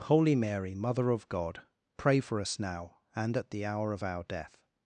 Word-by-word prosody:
"Holy 155 0 +7
Mary, 100 -5 0
mother 125 +4 +1
of 115 -3 0
God, 85 -3 -3 0.3
pray 135 -1 +5
for 115 -4 -2
us 100 +2 -2
now 85 -4 -6 0.2
and 115 +3 0
at 130 - -3
the 105 0 -4
hour 105 +1 -1
of 105 - -7
our 90 -2 -3
death..." - - -9
105 Hz, 200 wpm, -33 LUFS, 95-125 Hz, 0.3 s, Holy